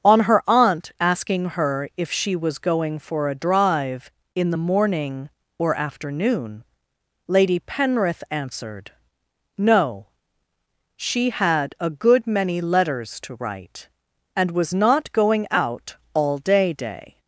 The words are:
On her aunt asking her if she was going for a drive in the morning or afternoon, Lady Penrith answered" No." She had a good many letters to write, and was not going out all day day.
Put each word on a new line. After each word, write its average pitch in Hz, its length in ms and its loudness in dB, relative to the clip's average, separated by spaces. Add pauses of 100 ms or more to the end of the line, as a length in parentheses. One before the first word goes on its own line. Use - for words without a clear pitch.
On 214 180 8
her 208 260 4
aunt 214 520 2
asking 180 500 0
her 143 460 -2
if 170 160 -6
she - 240 -4
was 160 220 -2
going 165 400 -2
for 147 320 -4
a 139 60 -4
drive 165 720 0 (240)
in 180 160 0
the 170 80 -2
morning 165 760 -2 (300)
or 165 160 0
afternoon, 143 880 -4 (640)
Lady 180 320 2
Penrith 247 720 -2
answered" 120 600 -8 (680)
No." 170 480 2 (880)
She 240 360 -2
had 160 500 0
a 170 100 -2
good 233 380 4
many 190 320 -2
letters 170 600 0
to - 200 -14
write, 101 480 -10 (480)
and 180 160 0
was 170 200 0
not 233 380 2
going 214 400 2
out 127 460 -2 (160)
all 143 260 0
day 190 340 2
day. - 440 -10 (100)